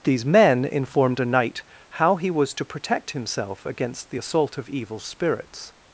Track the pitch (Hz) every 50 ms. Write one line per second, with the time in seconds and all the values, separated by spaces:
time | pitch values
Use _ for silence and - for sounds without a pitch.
0 | - 147 135 120 117 139 170 220 214 160 127 123 127 - - 147 131 - - 147
1 | 131 127 127 127 127 120 123 127 120 - - - - - - - - _ - -
2 | 156 170 202 170 160 185 170 151 143 131 - - 165 - - 151 - - 233 -
3 | - - - 139 113 - - - 107 98 98 - - - 135 - 135 120 127 -
4 | - - - 120 - - - 160 151 131 - 143 120 - 139 139 113 104 110 104
5 | - - - _ 175 165 123 - - - - - - - _ _ _ _